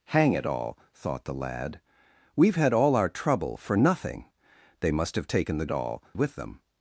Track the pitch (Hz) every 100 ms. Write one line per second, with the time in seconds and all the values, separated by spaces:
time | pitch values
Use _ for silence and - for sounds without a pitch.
0 | - 156 151 80 78 64 58 - _ _
1 | - 65 - 67 65 62 69 - _ _
2 | _ _ _ - 190 170 143 113 143 127
3 | 92 - 160 120 71 55 - 98 151 185
4 | - - - _ _ _ _ _ 85 76
5 | 82 - 78 98 - 78 76 73 58 58
6 | _ - 135 - 53 50 _ _